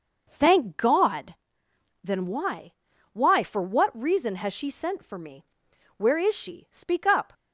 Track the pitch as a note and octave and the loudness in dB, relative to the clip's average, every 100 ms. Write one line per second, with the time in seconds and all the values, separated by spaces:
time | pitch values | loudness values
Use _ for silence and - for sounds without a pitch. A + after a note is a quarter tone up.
0 | _ _ _ - D4 F#4 A3 - A#3 D#4 | _ _ _ 2 4 4 2 -2 2 4
1 | C#4+ D#3+ - - _ _ _ _ _ _ | 2 0 -12 -20 _ _ _ _ _ _
2 | E3+ F#3+ F3+ A#3 F#4 F3 E3 _ _ _ | -6 -4 -2 -4 -4 -6 -14 _ _ _
3 | _ G3+ C#4+ F#4 G3 G#3 F#3 A#3 G4 A3+ | _ 0 2 2 0 -4 -2 0 0 0
4 | C#4 F#4+ A#3+ F#3 G3 - C#4+ - E4 G4 | -2 0 -2 -4 -6 -6 -8 -6 -6 -8
5 | _ F#3+ D#3+ C3+ _ _ _ _ _ _ | _ -14 -14 -18 _ _ _ _ _ _
6 | G#3+ D#4 G4 G#4 - - _ - - F4 | 0 2 0 -2 -10 -14 _ -16 -4 0
7 | G4 F#4 - - _ | 2 0 -2 -18 _